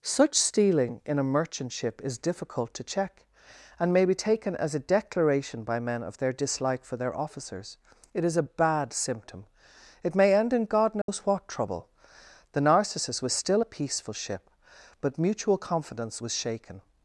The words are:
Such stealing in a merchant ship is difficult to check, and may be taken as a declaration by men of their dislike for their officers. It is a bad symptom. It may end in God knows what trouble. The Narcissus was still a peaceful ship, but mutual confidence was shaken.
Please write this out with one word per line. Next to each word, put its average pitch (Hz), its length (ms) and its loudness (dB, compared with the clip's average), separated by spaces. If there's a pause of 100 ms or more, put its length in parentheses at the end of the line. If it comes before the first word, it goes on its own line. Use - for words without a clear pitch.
Such - 300 2
stealing 151 720 4
in 143 140 0
a 139 40 2
merchant 135 480 -2
ship - 320 -4
is 127 140 -4
difficult - 560 -4
to - 100 -10
check, - 400 -6 (560)
and 175 140 2
may 185 120 6
be 185 100 2
taken 220 400 -2
as 151 180 -2
a 151 60 -2
declaration 147 840 0
by 117 160 -2
men 120 220 -4
of 101 160 -10
their 131 160 0
dislike 131 500 -2
for - 140 -8
their 127 180 -4
officers. 131 600 -8 (380)
It 170 100 0
is 165 100 0
a 170 80 4
bad 151 520 0
symptom. 107 500 -6 (580)
It 175 140 -2
may 196 180 6
end 226 200 4
in 233 100 2
God 214 300 2
knows 202 320 -4
what 196 220 0
trouble. 90 400 -4 (640)
The 143 100 0
Narcissus 160 580 2
was 127 140 -2
still 202 260 2
a 226 160 -2
peaceful - 400 -6
ship, - 340 -8 (520)
but 135 180 -2
mutual 190 400 2
confidence 117 640 -4
was 117 140 -6
shaken. 113 480 -6 (220)